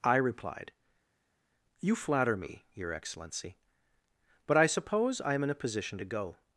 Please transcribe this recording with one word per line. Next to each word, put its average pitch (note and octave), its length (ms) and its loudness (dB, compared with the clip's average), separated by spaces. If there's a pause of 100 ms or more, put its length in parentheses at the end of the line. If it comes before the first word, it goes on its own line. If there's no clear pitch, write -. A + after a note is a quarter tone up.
I B2 120 6
replied: B2 560 -2 (1080)
"You G#3 140 2
flatter B2+ 420 2
me, D#2 380 -10
your F2 180 -6
Excellency, - 640 -10 (880)
but D3 100 2
I D#3+ 120 8
suppose A3+ 520 0
I C#3+ 140 -2
am C#3+ 100 0
in C#3 60 0
a C#3+ 60 -2
position G#2+ 420 -4
to G2 80 -6
go." G2 320 -6 (200)